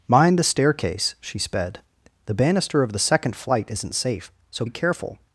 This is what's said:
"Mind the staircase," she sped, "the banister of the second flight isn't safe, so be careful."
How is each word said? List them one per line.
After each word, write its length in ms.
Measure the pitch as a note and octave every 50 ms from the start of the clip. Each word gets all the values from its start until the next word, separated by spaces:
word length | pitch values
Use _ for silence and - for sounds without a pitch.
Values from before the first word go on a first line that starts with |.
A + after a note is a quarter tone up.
| _
"Mind 320 | - A#2+ C3 D#3 F3 F#3 F3
the 40 | D#3+
staircase," 720 | - - - C3+ D3 D3 - - F2 E2+ - - - - _
she 180 | - - - -
sped, 400 | - - - G2+ F2 F2+ G#2 - _ _ _ _ _ - _ _ _
"the 80 | - G#2+
banister 500 | G2+ B2 D#3 F#3+ G3 - - - D3 C3
of 100 | A2+ G#2
the 60 | G2
second 360 | - - D#3 D#3 - C#3 -
flight 340 | - - C3 C3 A2+ G2+ -
isn't 260 | A2+ - - F2 -
safe, 360 | - - B2+ A#2 F2 - - _ _ _ _
so 160 | - -
be 100 | A#2+ A#2
careful." 480 | - - - F3 E3+ - - - G2 - _ _